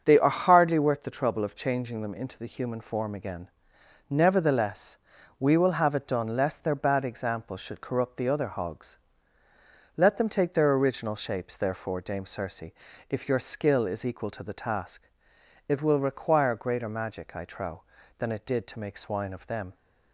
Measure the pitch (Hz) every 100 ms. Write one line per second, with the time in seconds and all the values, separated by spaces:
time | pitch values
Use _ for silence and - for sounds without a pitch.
0 | - 151 143 - - 175 170 160 147 143
1 | - - 123 110 104 - 139 123 117 113
2 | 107 98 127 - 117 - 123 113 - 107
3 | 110 101 95 87 90 _ _ _ - -
4 | _ 143 175 190 156 131 104 - - -
5 | _ - - _ 135 160 185 160 151 143
6 | - 123 110 117 147 - 165 143 143 139
7 | 131 110 123 113 - 95 - - - 123
8 | 123 - 123 147 120 98 87 78 - -
9 | _ _ _ _ _ _ - - _ -
10 | 185 - 226 - 180 - 151 135 135 -
11 | 113 107 - 95 - - 98 92 - 92
12 | 90 98 95 - 95 - 82 _ - -
13 | - 135 - 131 - - 151 135 104 104
14 | 123 - 104 - 101 - 120 104 87 -
15 | _ _ _ _ _ _ - 139 151 147
16 | 135 - - 156 135 110 127 120 113 110
17 | 113 - 80 87 87 - 92 82 _ -
18 | - _ 117 110 - 123 113 - 104 -
19 | - 101 101 92 - 113 92 - _ _
20 | _